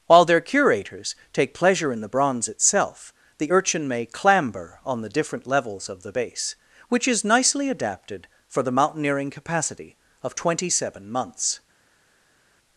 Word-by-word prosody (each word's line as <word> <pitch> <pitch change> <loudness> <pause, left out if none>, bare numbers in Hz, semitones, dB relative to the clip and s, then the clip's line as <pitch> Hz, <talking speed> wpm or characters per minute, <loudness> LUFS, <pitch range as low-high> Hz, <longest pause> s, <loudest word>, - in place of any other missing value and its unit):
While 170 +1 +10
their 170 -1 +5
curators 285 - +1 0.2
take - - 0
pleasure 175 -5 +2
in 115 -3 -6
the 105 - -10
bronze 130 -4 0
itself, - - +2 0.2
the 155 +3 -2
Urchin 180 -5 +2
may 120 -2 -3
clamber 115 - +1
on 130 -4 -4
the 110 - -9
different 150 -3 -4
levels 120 -8 -2
of - - -13
the - - -13
base, 445 -3 -4 0.3
which 245 +1 +1
is 240 -6 +2
nicely 260 +6 +4
adapted 255 - -7 0.2
for - - -1
the 130 - -3
mountaineering 140 0 0
capacity 155 +1 -5 0.3
of - - -8
twenty 175 +1 -1
seven 100 - -1
months. 125 +1 -3
155 Hz, 150 wpm, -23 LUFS, 130-195 Hz, 0.3 s, While